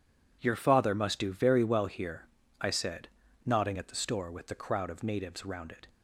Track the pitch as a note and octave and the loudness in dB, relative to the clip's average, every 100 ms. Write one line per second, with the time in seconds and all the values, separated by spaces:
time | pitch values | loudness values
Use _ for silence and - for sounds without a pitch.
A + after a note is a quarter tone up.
0 | _ _ _ _ B2 A2 - C3+ G#2+ G2+ | _ _ _ _ -2 2 6 6 6 0
1 | G2+ - G2 F#2 B2 C3 A2+ A2+ G2+ - | 0 0 -4 2 4 6 4 2 0 -4
2 | F2+ D#2+ - _ _ _ G2+ - F#2+ E2+ | -8 -8 -18 _ _ _ -2 -2 -4 -8
3 | - _ _ _ B2+ A2+ G2+ F#2 - - | -16 _ _ _ 0 0 0 -4 -8 -8
4 | - A2 F2 E2+ - - - G#2+ F2+ E2 | -4 -4 -4 -10 -10 -12 -4 -2 -2 -6
5 | G#2+ G#2 F2+ E2 G2 F2+ D#2+ - - _ | -4 -4 -6 -10 -10 -10 -12 -16 -20 _